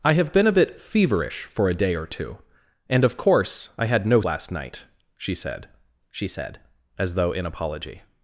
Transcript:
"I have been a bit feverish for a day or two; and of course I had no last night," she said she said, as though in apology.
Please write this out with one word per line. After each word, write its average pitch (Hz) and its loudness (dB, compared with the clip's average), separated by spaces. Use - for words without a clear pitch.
"I 156 4
have 156 2
been 202 6
a 214 4
bit 180 2
feverish 113 0
for - 0
a 90 0
day 90 0
or 80 -6
two; - -10
and 127 4
of 123 0
course - 2
I 113 0
had 110 0
no 113 4
last 80 -4
night," 71 -10
she - -6
said - -8
she - -8
said, - -10
as 90 -2
though 87 0
in 90 -4
apology. 78 -8